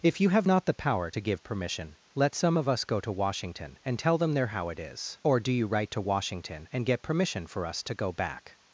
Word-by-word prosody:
If 170 +2 +5
you 200 0 +6
have 215 +1 +5
not 185 -1 +5
the - - +3
power 105 - 0
to 90 +7 -5
give 100 -2 -1
permission, 85 -6 -5 0.2
let 140 +1 +3
some 170 -1 +4
of 150 -4 0
us 130 -3 +3
go 110 -3 0
to 105 +1 -5
Washington 90 -6 -4
and 125 -3 -2
tell 165 +5 +3
them 165 -3 +2
there 130 -4 +2
how 95 -5 -3
it 85 - -8
is, - - -8
or 135 -5 +5
do 125 +3 0
you 115 -4 +2
write 105 -1 0
to 105 - -2
Washington 95 -5 -3
and 125 -1 -2
get 125 -1 +3
permission 155 - 0
for - - -5
us - - -3
to - - -4
go - - -2
back." - - -6
115 Hz, 255 wpm, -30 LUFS, 95-150 Hz, 0.2 s, you